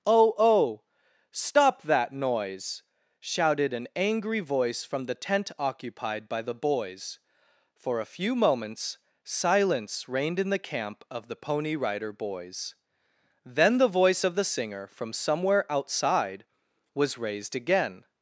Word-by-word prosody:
oh 225 0 +7
oh!" 210 - +5 0.5
"Stop 280 -2 +4
that 150 -6 +2
noise!" 110 -8 -3 0.4
shouted 150 -5 +1
an 120 0 -5
angry 220 +3 0
voice 135 - -1
from 135 -2 -5
the 125 0 -4
tent 200 +1 -1
occupied 115 -5 -5
by 115 +1 -3
the 120 +1 -6
boys. 115 -8 -3 0.6
For 120 -3 -3
a 110 - -4
few 200 - -3
moments 115 - 0 0.3
silence 180 - +1
reigned 145 +8 -2
in 195 0 0
the 200 -1 +1
camp 105 - -7
of 120 -2 -9
the - - -8
Pony 150 +1 -3
Rider 110 -6 -3
Boys. 95 -4 -8 0.7
Then 155 - +5
the 260 0 +7
voice 185 -1 +4
of 185 -2 +1
the 200 - +2
singer 100 - -3
from 110 +3 -10
somewhere 185 - +1
outside 140 -1 0 0.5
was 140 -2 0
raised 105 -3 -6
again. 130 - 0
140 Hz, 140 wpm, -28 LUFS, 110-190 Hz, 0.7 s, oh